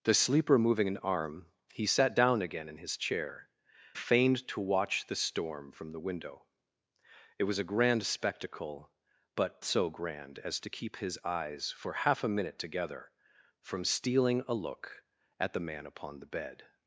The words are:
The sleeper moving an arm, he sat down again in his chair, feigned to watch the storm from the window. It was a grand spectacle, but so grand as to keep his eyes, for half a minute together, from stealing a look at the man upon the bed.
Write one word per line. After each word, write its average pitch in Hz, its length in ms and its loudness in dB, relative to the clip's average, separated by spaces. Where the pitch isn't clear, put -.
The 110 120 4
sleeper 147 420 6
moving 113 300 4
an 98 100 -2
arm, 85 520 -2
he 113 120 -2
sat 127 320 2
down 123 260 6
again 80 280 -6
in 78 80 -12
his 87 180 -8
chair, 76 540 -4
feigned 127 520 4
to - 100 -4
watch 98 480 0
the 101 80 -4
storm 76 560 -4
from 80 200 -12
the 80 100 -8
window. 78 400 -6
It 101 80 2
was 95 140 0
a 90 120 -4
grand 117 340 4
spectacle, - 840 -4
but - 280 -2
so 95 240 2
grand 76 520 -6
as - 200 -4
to - 100 -10
keep - 280 -10
his 92 260 -4
eyes, 78 480 -4
for - 320 -6
half 143 200 2
a 110 100 2
minute 95 240 -2
together, 85 520 -6
from 92 240 -4
stealing 123 600 2
a 120 60 0
look 80 500 -8
at - 140 -2
the 87 100 -2
man 76 220 -8
upon 71 340 -12
the 71 60 -14
bed. 71 380 -8